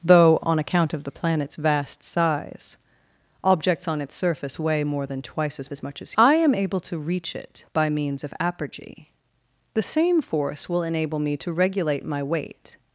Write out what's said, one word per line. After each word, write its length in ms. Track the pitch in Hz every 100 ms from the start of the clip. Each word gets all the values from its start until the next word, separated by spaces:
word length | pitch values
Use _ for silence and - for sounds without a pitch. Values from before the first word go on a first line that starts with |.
Though, 360 | 165 180 165 160
on 160 | - 156
account 360 | 147 180 160
of 100 | 147
the 80 | 151
planet's 460 | - 170 160 143 -
vast 460 | 151 147 139 -
size, 720 | - - 165 151 - - - - _ _ _ _ _ _
objects 440 | 185 180 - 170 -
on 140 | 151
its 140 | 143
surface 420 | - 180 151 139 -
weigh 260 | 156 151
more 220 | 147 143
than 160 | 139 135
twice 380 | - - 151 -
as 120 | 131
as 120 | 143
much 200 | 139 -
as 100 | - -
I 180 | 247
am 200 | 320 320
able 240 | 220 190 190
to 160 | - 165
reach 380 | 151 180 -
it 300 | - - - -
by 160 | 160 156
means 340 | 151 143 139
of 100 | 147 -
apergy, 680 | 175 175 147 - - - 151 _ _ _ _ _ _
the 80 | 220
same 400 | - 302 339 349
force 480 | - 156 143 147 -
will 140 | 175
enable 360 | 165 165 156 151
me 160 | 147 147
to 140 | -
regulate 540 | 165 190 190 156 143
my 180 | - 143
weight. 540 | 139 160 - - - - _